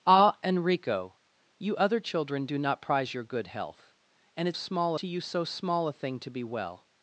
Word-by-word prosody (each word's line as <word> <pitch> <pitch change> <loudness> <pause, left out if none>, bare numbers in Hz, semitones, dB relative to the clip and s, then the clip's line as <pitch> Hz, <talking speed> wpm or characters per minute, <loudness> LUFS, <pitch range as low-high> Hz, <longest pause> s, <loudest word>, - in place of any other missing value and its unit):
Ah, 195 +3 +10
Enrico! 175 - +1 0.4
you 205 +2 -1
other 205 +5 +4
children 140 -8 -2
do 145 +1 -2
not 140 -1 0
prize 135 -4 +1
your 125 -1 -5
good 115 0 -4
health, - - -10 0.4
and 170 +2 -1
it 175 - -1
small 170 -2 0
to 170 +5 -3
you 180 0 -4
so 170 +1 -2
small 170 -1 0
a 150 - -2
thing 130 -2 -6
to 135 - -10
be 125 -1 -6
well! 115 -7 -7
160 Hz, 195 wpm, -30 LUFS, 130-180 Hz, 0.4 s, Ah